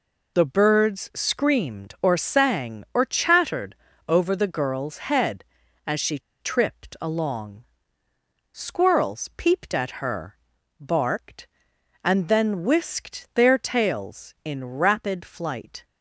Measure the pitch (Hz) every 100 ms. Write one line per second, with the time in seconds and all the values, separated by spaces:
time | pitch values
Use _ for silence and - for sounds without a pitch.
0 | _ _ _ 175 156 190 214 214 214 196
1 | - - - - 285 277 147 101 98 -
2 | 185 175 - 277 269 180 120 110 - 240
3 | 262 - - 349 339 139 98 - _ _
4 | - 170 175 190 202 - 135 131 147 -
5 | - 277 165 104 - _ _ _ - 151
6 | - 143 _ _ - - 208 _ - -
7 | 160 160 156 120 107 101 - _ _ _
8 | _ _ _ _ _ - - - 370 330
9 | 107 107 - - 339 359 - 160 127 -
10 | 131 101 85 _ _ _ _ _ 139 165
11 | 123 190 - - - _ _ _ _ _
12 | - 190 165 220 220 190 180 320 - -
13 | - - - - 247 262 - 247 208 117
14 | 98 - - _ 156 139 127 127 180 214
15 | 208 185 - - 165 123 - - _ _